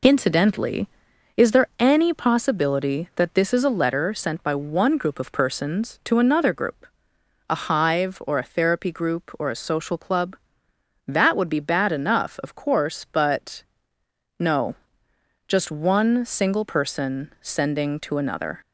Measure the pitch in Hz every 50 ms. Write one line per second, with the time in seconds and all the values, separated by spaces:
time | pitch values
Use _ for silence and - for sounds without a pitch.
0 | - 262 285 262 - 185 156 - 190 214 - - 113 120 - - - - _ _
1 | _ _ _ _ _ _ _ - 240 220 214 254 254 - _ - 233 262 294 311
2 | 330 339 320 - - 247 233 240 - - 233 175 147 139 139 139 143 139 139 147
3 | 170 - _ - 175 170 _ 185 196 - - 247 254 285 240 180 143 123 131 139
4 | 156 190 214 - - 175 156 170 _ 151 143 143 147 147 151 175 214 269 320 285
5 | - 151 - - 131 - - - 135 131 - - - 143 160 196 226 - - _
6 | _ - 233 233 240 247 285 330 311 - - - - - - _ - - _ _
7 | _ _ _ _ _ _ _ _ _ - 160 - - - 165 151 160 165 165 175
8 | 185 185 190 - - - 147 135 123 - _ 175 165 165 170 170 - 185 160 -
9 | 165 165 165 170 _ - - - 151 139 113 - - - 160 160 - - 175 165
10 | - - 190 180 180 180 190 _ _ _ _ _ _ _ _ _ _ _ _ _
11 | _ - 135 160 214 - - 226 185 160 156 151 147 151 165 180 202 202 165 139
12 | 139 175 233 180 107 - - - - - - - - 285 277 175 147 160 - -
13 | - _ - 160 147 147 143 - _ - - - _ _ _ _ _ _ _ _
14 | _ _ _ _ _ _ _ _ 170 170 156 139 120 - - _ _ _ _ _
15 | _ _ _ _ _ _ _ _ _ - 196 190 - - 156 147 156 180 190 202
16 | 220 226 240 247 240 - - - 196 190 196 214 214 - - 156 143 - - -
17 | 139 131 135 135 143 - - _ _ - - - 143 147 147 151 147 147 143 151
18 | - - 147 143 143 131 87 76 - 80 73 - _ _